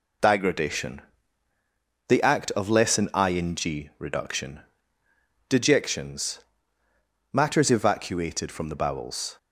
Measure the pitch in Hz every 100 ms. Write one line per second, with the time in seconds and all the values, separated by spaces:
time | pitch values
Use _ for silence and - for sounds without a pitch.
0 | _ _ 107 104 95 80 76 - 64 69
1 | _ _ _ _ _ _ _ _ _ _
2 | - 120 127 135 - - 98 110 113 -
3 | 101 95 95 90 87 82 87 73 71 _
4 | 73 71 65 - 65 73 - _ _ _
5 | _ _ _ _ _ 131 127 139 - -
6 | 69 71 - - _ _ _ _ _ _
7 | _ _ _ 135 147 - 135 117 104 -
8 | - 87 85 - 78 - 80 71 73 67
9 | 62 - - - _